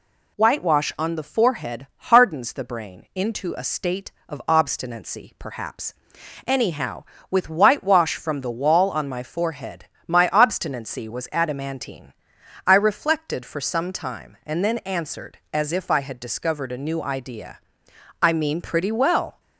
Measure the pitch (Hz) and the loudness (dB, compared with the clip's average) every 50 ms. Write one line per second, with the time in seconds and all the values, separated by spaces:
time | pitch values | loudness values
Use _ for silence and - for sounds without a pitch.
0 | _ _ _ _ _ _ _ - 214 226 302 - - 175 156 147 147 - - - | _ _ _ _ _ _ _ 2 4 4 4 2 2 2 4 4 2 -2 -4 -4
1 | 156 165 165 160 147 - - 226 226 247 247 175 151 123 120 117 131 _ _ _ | -4 -2 -2 -4 -6 -4 2 4 4 4 4 0 -6 -8 -8 -8 -10 _ _ _
2 | - - 226 247 247 208 160 135 117 - - 139 123 - 123 113 107 98 92 98 | 2 8 8 8 8 8 2 -8 -8 -8 -6 -8 -6 -4 -6 -6 -6 -8 -12 -16
3 | - _ _ 185 190 220 208 - - 175 - - 127 - - - - 175 180 196 | -20 _ _ -2 -2 -2 -2 -4 -6 -6 -6 -6 -6 -6 -6 -4 -2 -2 -4 -4
4 | 185 - _ _ _ - 151 139 - - 160 160 156 135 - - - 123 117 110 | -8 -14 _ _ _ -10 -10 -6 0 2 4 4 4 2 -4 -8 -8 -8 -8 -10
5 | 87 - - 110 - 110 _ _ - 110 - - 101 78 - - - - _ _ | -12 -12 -12 -12 -14 -16 _ _ -12 -10 -8 -6 -8 -8 -8 -10 -12 -12 _ _
6 | _ _ _ - - - - - - - 262 262 240 185 156 143 135 113 90 67 | _ _ _ -20 -20 -20 -20 -12 -4 -2 0 2 2 0 0 -2 -6 -6 -6 -10
7 | - - - - - _ - 185 - 151 160 160 190 226 294 - - 190 196 180 | -14 -18 -20 -20 -10 _ -2 -2 -2 -2 2 4 6 6 6 4 2 4 6 6
8 | 165 147 - - - 160 147 143 127 123 117 120 135 151 160 175 190 196 - 151 | 4 2 -2 -6 -4 -4 -4 -2 -4 -6 -4 0 2 4 4 4 4 2 0 -2
9 | 143 139 131 123 123 - - 170 175 165 151 131 139 107 87 90 - _ _ _ | -4 -4 -6 -8 -8 -8 -4 -4 -4 -4 -4 -6 -10 -10 -10 -12 -18 _ _ _
10 | _ - 165 175 180 - - 202 233 233 - - - 151 135 120 113 - - 135 | _ 2 4 4 4 6 8 6 6 6 4 -6 -6 -4 -6 -6 -8 -8 -8 -8
11 | 113 110 110 123 123 - - 165 165 151 143 135 139 139 135 127 - - 90 - | -8 -6 -8 -8 -10 -4 -2 0 0 0 -2 -4 -6 -6 -8 -8 -10 -14 -14 -16
12 | 80 67 _ _ _ _ _ _ _ - - - _ - 185 202 202 214 196 - | -18 -20 _ _ _ _ _ _ _ -20 -20 -4 _ 6 6 6 6 2 0 0
13 | - 302 320 302 _ - 165 127 123 - - 147 - - - 170 170 185 185 - | -2 -2 -2 -2 _ -6 -6 -6 -6 -8 -10 -6 -6 -2 -2 -2 -2 -2 -6 -6
14 | - 135 117 85 64 - 110 _ _ - 156 170 190 214 240 233 _ 190 190 175 | -6 -6 -8 -8 -12 -18 -20 _ _ -4 -2 0 0 0 0 -2 _ -4 -4 -4
15 | 160 - - 110 104 - - _ _ _ - 151 151 143 160 185 - - 165 143 | -4 -6 -10 -12 -12 -14 -16 _ _ _ -2 -2 -2 0 -2 -4 0 2 0 0
16 | 135 139 139 - - 117 - - - 165 156 151 139 123 127 123 139 156 165 165 | 2 -2 -10 -10 -8 -8 -8 -4 -2 -2 -2 -2 -4 -6 -6 -6 -4 -4 -4 -4
17 | - 127 135 135 127 135 120 107 85 71 - - _ _ _ _ _ _ _ - | -4 -4 -6 -6 -6 -8 -10 -10 -10 -12 -16 -18 _ _ _ _ _ _ _ -20
18 | - - _ _ - 165 165 160 156 147 151 175 - - - 165 170 208 220 220 | -20 -20 _ _ 2 2 2 2 0 0 -2 -4 -4 -2 -2 0 0 0 0 0
19 | 262 330 349 196 110 78 - _ _ _ _ | 2 2 2 0 -2 -4 -10 _ _ _ _